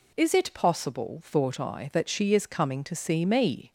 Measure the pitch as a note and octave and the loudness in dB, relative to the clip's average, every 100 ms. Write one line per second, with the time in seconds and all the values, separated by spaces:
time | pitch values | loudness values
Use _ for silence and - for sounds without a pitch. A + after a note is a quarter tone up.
0 | _ - D#4+ F#4 F4+ - F3+ E3 C#3+ B2+ | _ 0 2 2 0 2 2 2 -4 -6
1 | F#2 D#3+ - D3+ C3 B2+ B2+ - C3 E3 | -8 -10 -2 0 0 -2 -6 -6 -4 -2
2 | - - G3+ G#3 - - C#3+ C3+ C#3 E3 | -2 -2 2 2 2 -2 -2 -2 -6 -8
3 | - E3 F3 A#3+ G#3+ G2 - | -2 0 2 2 2 -2 -8